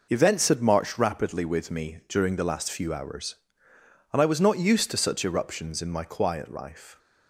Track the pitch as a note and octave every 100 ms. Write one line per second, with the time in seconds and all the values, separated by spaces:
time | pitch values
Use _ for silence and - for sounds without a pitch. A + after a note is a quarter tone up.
0 | _ A#2 F3 G#3 - C3+ A#2 G2+ - -
1 | A2+ F#2+ G#2 F2 E2 E2 - E2 D#2+ D#2+
2 | _ G2+ F#2 F#2 F2 D#2 - - E2 D2
3 | C#2 C#2+ - - _ _ _ _ _ _
4 | _ C3 D#3 D3+ G3+ F3+ F3+ A3 - -
5 | - - F#2+ E2+ - - E2 D#2+ E2+ E2
6 | E2 - F#2+ E2 - C2 C2+ D#2+ - -
7 | _ _